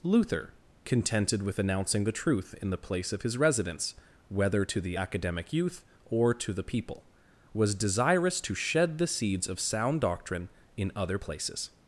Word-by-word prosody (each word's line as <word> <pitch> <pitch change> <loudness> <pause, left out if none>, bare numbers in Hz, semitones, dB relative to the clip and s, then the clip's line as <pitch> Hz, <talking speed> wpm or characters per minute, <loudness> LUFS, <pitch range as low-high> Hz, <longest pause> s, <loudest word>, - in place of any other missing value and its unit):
Luther, 215 +5 +2 0.3
contented 110 -4 +2
with 100 +1 -3
announcing 95 +1 +1
the 110 - +2
truth 95 -3 -1
in 100 - -4
the 90 - -1
place 90 +2 -4
of 100 - -4
his 120 +1 -2
residence, 115 - +2 0.4
whether 100 0 +2
to 100 +2 -1
the 90 -1 -5
academic 90 -2 -3
youth 175 +2 -1 0.2
or 120 +1 +3
to 120 -3 -4
the - - -5
people, - - -6 0.5
was 105 -1 +3
desirous 175 - +3
to - - -3
shed 165 -1 +2
the 175 - +3
seeds 105 - 0
of 95 0 -6
sound 125 +11 +1
doctrine 90 +1 -2 0.3
in 95 -3 -3
other 95 0 -2
places. 100 -1 -4
105 Hz, 165 wpm, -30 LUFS, 95-125 Hz, 0.5 s, or